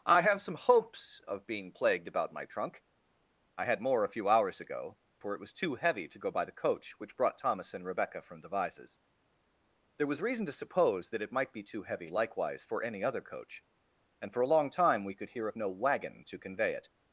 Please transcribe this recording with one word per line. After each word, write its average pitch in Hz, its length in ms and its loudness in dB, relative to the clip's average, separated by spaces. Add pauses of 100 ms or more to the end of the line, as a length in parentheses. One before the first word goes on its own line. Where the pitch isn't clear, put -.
I 175 160 8
have 196 200 4
some 147 140 -6
hopes - 720 2
of 98 180 -6
being 98 260 -6
plagued 92 360 2
about 85 260 -2
my 73 120 -8
trunk; - 380 -8 (720)
I 92 100 -4
had 107 180 0
more 123 200 4
a 98 60 0
few 101 200 -2
hours 104 300 4
ago, 71 380 -8 (220)
for 101 160 -4
it - 40 -14
was 98 140 -12
too 156 220 -2
heavy 113 320 0
to - 100 -18
go 98 140 -2
by 90 120 0
the - 160 -8
coach - 400 -2
which - 160 -12
brought - 220 2
Thomas 107 340 -2
and 90 140 -8
Rebecca 90 380 -2
from 85 180 -18
Devizes; 82 560 -4 (1000)
there 147 80 2
was 147 120 -2
reason 226 280 -2
to 139 60 -6
suppose 113 580 2
that 107 100 -4
it 104 100 -6
might 131 220 -2
be 107 80 -8
too 101 220 -8
heavy 92 240 -6
likewise 85 560 -2
for - 180 -4
any 107 220 -4
other 117 180 -2
coach, - 420 -14 (560)
and 101 140 -8
for 120 80 0
a 127 60 4
long 151 240 4
time 147 320 4
we 98 100 -6
could 101 160 -10
hear 110 180 -4
of 104 120 -4
no 107 120 0
wagon 98 580 -2
to 95 120 -10
convey 95 360 -2
it. - 120 -10 (260)